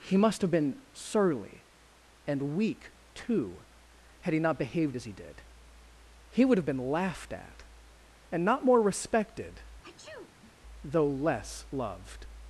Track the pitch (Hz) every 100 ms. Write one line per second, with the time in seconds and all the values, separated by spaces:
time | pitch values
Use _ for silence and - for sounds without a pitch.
0 | - 190 220 190 185 165 147 - - -
1 | - 220 190 131 98 - - - - -
2 | - - - 139 143 156 220 - - -
3 | - - - 214 101 87 - - - -
4 | - - 185 156 160 143 147 165 156 127
5 | 117 92 80 71 - - - - - -
6 | - - - - 262 214 156 135 127 156
7 | 185 143 - 92 92 - - - - -
8 | - - - 170 180 262 277 247 202 -
9 | - 226 208 - 87 90 - - - -
10 | - 571 - - - - - - 151 160
11 | 143 135 156 120 - - - 139 113 87
12 | - - - -